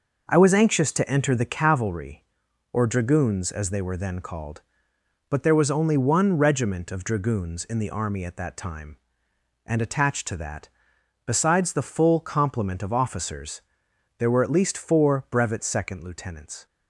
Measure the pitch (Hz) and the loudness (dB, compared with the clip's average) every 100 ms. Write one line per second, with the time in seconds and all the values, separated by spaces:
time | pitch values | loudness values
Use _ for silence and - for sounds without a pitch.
0 | _ _ - 156 190 196 220 - 151 - | _ _ 2 6 8 6 4 2 0 -2
1 | - 139 131 120 120 - 156 147 107 85 | 0 0 0 0 -2 0 2 2 0 -4
2 | 69 69 _ _ _ _ _ 123 120 123 | -10 -16 _ _ _ _ _ 0 2 2
3 | 117 151 127 98 90 - 95 101 92 90 | 2 2 2 0 -4 -4 -4 -4 -4 -4
4 | 95 90 - 85 76 76 _ _ _ _ | -4 -6 -8 -10 -10 -14 _ _ _ _
5 | _ _ _ 139 160 156 139 143 160 147 | _ _ _ -2 4 4 4 0 2 2
6 | 127 165 202 165 147 135 113 90 87 95 | 4 4 4 4 2 2 -2 -2 -6 -8
7 | 90 110 104 107 85 85 - 113 107 104 | -4 -2 0 -2 -4 -8 -6 -4 -4 -4
8 | 107 98 87 - 87 - 90 78 76 76 | -4 -4 -6 -8 -10 -8 -10 -10 -14 -18
9 | _ _ _ _ _ _ - 117 113 - | _ _ _ _ _ _ -6 -4 -2 0
10 | 139 - - 90 76 76 - _ _ _ | 0 -2 -8 -8 -8 -12 -16 _ _ _
11 | _ _ - 117 160 180 180 - - - | _ _ -4 0 2 2 0 -4 -6 2
12 | 160 165 - 147 143 120 98 90 95 120 | 4 4 0 -2 0 0 -4 -4 -2 -2
13 | 127 92 - 73 73 - _ _ _ _ | -2 -4 -8 -10 -12 -16 _ _ _ _
14 | _ _ 117 123 120 160 190 - - 160 | _ _ 0 2 2 2 0 -4 2 4
15 | 147 139 - 123 117 110 - 110 - 92 | 4 2 0 0 0 -2 -2 -4 -4 -10
16 | 90 87 95 78 78 - - _ | -10 -12 -12 -12 -14 -18 -20 _